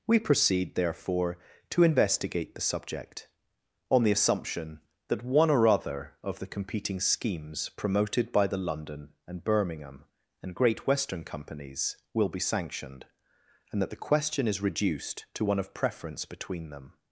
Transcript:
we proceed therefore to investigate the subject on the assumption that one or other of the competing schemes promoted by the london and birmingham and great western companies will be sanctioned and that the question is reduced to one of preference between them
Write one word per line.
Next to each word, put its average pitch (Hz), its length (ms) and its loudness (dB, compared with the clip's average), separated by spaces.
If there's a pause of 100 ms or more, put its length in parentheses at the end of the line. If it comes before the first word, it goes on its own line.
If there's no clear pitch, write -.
we 226 120 6
proceed 92 560 2
therefore 87 640 0 (320)
to - 140 4
investigate 107 720 2
the - 60 -8
subject - 680 -6 (640)
on 127 140 6
the 107 80 6
assumption 87 680 0 (280)
that 113 140 0
one 143 260 4
or 123 180 6
other 73 560 2
of - 160 -6
the 92 80 -6
competing 98 520 -4
schemes 80 720 -2
promoted 104 640 0
by 101 160 4
the 98 100 -2
london 78 560 -6 (140)
and 87 160 -8
birmingham 80 640 -2 (360)
and 90 140 -8
great 117 320 2
western 113 360 0
companies 73 760 -8 (160)
will 107 160 4
be 78 100 -4
sanctioned 67 680 -4 (680)
and 104 100 0
that 92 100 0
the 90 40 -6
question 143 520 0
is 98 140 0
reduced 92 720 -2
to - 120 -2
one 101 160 2
of - 160 -6
preference 82 500 -4
between 82 460 -8
them 71 240 -14 (180)